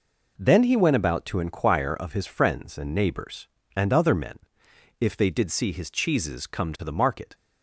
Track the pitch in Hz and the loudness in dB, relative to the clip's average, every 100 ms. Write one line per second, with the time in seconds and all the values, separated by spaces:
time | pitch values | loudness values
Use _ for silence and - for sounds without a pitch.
0 | _ _ _ - 95 190 247 247 175 131 | _ _ _ -2 4 6 6 4 4 4
1 | 90 85 - 92 85 - 113 82 69 78 | 2 0 -2 -4 -4 0 2 2 0 -6
2 | 87 104 - - 123 64 - - 71 175 | -6 -6 -8 0 0 0 -10 -10 -4 0
3 | 196 - - - - _ _ - 98 135 | 0 -2 -12 -16 -20 _ _ -4 2 2
4 | 165 92 58 - _ _ _ _ _ _ | 2 0 -2 -12 _ _ _ _ _ _
5 | 110 - 98 85 87 - 110 82 80 - | -2 2 0 2 -2 -2 -4 -4 -8 -6
6 | - 139 78 64 - - 82 76 78 78 | -2 -2 -4 -10 -10 -6 -6 -4 -6 0
7 | 127 - - - _ _ | -2 -2 -16 -20 _ _